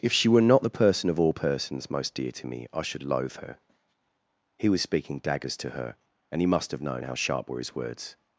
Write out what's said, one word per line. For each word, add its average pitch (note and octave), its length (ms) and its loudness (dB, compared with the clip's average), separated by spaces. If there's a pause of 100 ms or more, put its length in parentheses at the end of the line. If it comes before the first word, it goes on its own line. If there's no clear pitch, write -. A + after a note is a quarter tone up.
If A#2+ 100 0
she - 160 2
were A#2 140 8
not A#2+ 240 6
the A#2 60 0
person G2 400 4
of E2 100 0
all D#2+ 140 4
persons C#2 580 -4
most C#2 240 -4
dear B1+ 160 -4
to - 160 -12
me, B1 260 -8
I D#2+ 100 -4
should - 200 -8
loathe C2 340 -2
her.' - 220 -14 (1000)
He A2 100 2
was F#2 120 2
speaking C#2+ 380 -2
daggers C#2 380 -4
to B1+ 140 -8
her, B1 260 -8 (340)
and D#2+ 100 -2
he F2+ 60 4
must F2+ 240 2
have C2 100 -6
known B1+ 240 -4
how B1+ 120 -8
sharp - 340 -4
were B1 100 -6
his B1 160 -10
words. B1 420 -8 (220)